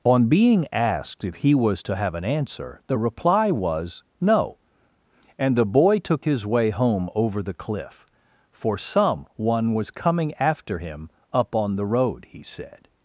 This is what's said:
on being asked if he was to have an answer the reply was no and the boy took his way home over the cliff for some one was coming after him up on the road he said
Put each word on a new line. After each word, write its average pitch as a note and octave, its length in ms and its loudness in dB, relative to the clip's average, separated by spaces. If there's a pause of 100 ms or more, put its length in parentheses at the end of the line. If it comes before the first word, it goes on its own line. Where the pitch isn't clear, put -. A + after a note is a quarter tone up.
on B2 220 6
being G3+ 460 4
asked G#2 520 -2
if F2+ 120 -6
he C#3+ 180 2
was A2+ 300 2
to G2+ 120 -4
have F#2 200 -4
an E2+ 100 -6
answer A#2 640 -6
the C3 100 -2
reply F3 540 0
was E2+ 500 -2 (180)
no F#3 380 0 (800)
and C3+ 180 2
the A#2 100 4
boy D#3 340 4
took - 260 -4
his B2+ 240 -2
way A2+ 240 0
home G2 440 0
over G#2 280 0
the F#2+ 100 -6
cliff - 540 -10 (420)
for G#2+ 280 -4
some C3 580 0
one A2+ 400 0
was A2 160 -2
coming E3+ 460 -2
after C#3 420 -2
him D#2 340 -10 (220)
up B2 240 0
on G2+ 200 0
the G2+ 100 -2
road A2+ 420 -2
he - 140 -18
said - 480 -16 (140)